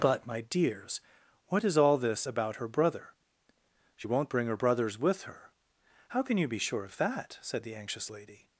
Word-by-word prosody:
"But, 130 -4 +4
my 115 -1 -5
dears, 115 - 0 0.5
what 200 +4 +1
is 195 -7 +2
all 145 -1 +8
this 115 -5 0
about 110 -2 -2
her 120 - -6
brother?" 155 +8 +1 0.8
"She - - -10
won't 135 +5 +1
bring 120 -2 0
her 115 - 0
brothers 115 -2 +2
with 190 +7 +2
her." - - -15 0.6
"How 250 - +1
can 255 -5 0
you 170 -5 +2
be 115 -4 -4
sure 100 - -1
of 95 - -16
that?" - - -2
said - - -4
the 115 -1 -10
anxious 105 0 -5
lady. 105 -1 -17
120 Hz, 195 wpm, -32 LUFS, 110-155 Hz, 0.8 s, all